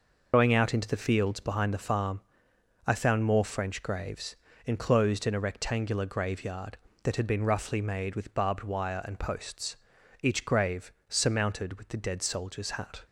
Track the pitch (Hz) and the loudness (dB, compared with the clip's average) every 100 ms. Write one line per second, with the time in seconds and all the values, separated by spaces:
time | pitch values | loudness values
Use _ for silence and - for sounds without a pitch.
0 | _ _ _ 123 120 113 113 113 - 110 | _ _ _ 4 6 6 4 2 0 -2
1 | - 113 101 104 - 104 104 98 - 104 | 2 4 2 0 -4 0 0 -2 0 0
2 | 98 98 _ _ _ _ _ _ - 110 | 0 -4 _ _ _ _ _ _ -4 0
3 | 127 110 110 107 101 - 95 - - 92 | 2 4 4 4 2 -2 -4 -6 -6 -6
4 | 95 101 - - _ - - 113 - 117 | -6 -10 -12 -14 _ -10 -4 -4 4 6
5 | 107 101 117 104 98 - - 117 107 101 | 6 2 0 0 -2 -4 -4 -2 0 -2
6 | 98 101 92 95 101 92 98 - _ _ | -2 -2 -2 -4 -6 -8 -10 -14 _ _
7 | - 120 110 104 107 104 - 110 104 95 | -2 -2 0 0 2 2 0 -2 -2 -2
8 | 95 104 - - 98 101 107 95 95 92 | -4 -4 -4 0 0 -2 -4 -4 -2 -4
9 | - 101 - - - - - - _ _ | -8 -6 -4 -4 -8 -10 -10 -10 _ _
10 | _ - 135 110 - 117 95 90 - _ | _ -2 0 0 2 2 2 -2 -10 _
11 | _ - 120 110 104 - 92 98 - 110 | _ 0 2 4 2 0 -6 -8 -8 -6
12 | 101 92 - 95 92 - 101 - - - | -4 -4 -4 -4 -6 -8 -6 -6 -8 -12
13 | - | -16